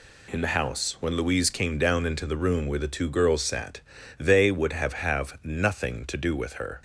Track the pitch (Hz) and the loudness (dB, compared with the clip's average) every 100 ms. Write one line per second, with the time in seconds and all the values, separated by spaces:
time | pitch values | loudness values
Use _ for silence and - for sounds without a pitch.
0 | - - - 82 82 82 71 - - - | -20 -20 -8 -4 0 0 0 -2 -6 -4
1 | 82 85 85 90 90 - 87 78 85 85 | -2 0 2 2 2 0 -2 2 2 2
2 | 85 78 85 78 90 85 73 71 71 - | 0 -2 -4 0 2 2 0 -2 -4 -2
3 | 85 85 85 78 - 62 50 - - - | -2 4 4 4 0 -4 -8 -14 -20 -20
4 | - - - 98 101 92 78 80 73 - | -20 -4 6 6 6 4 0 0 -4 -2
5 | 85 71 71 - 78 80 104 - 65 60 | -2 -2 -4 -8 -6 0 0 0 -6 -6
6 | 65 71 80 71 58 - 53 - | -8 -2 -2 -2 -6 -8 -10 -8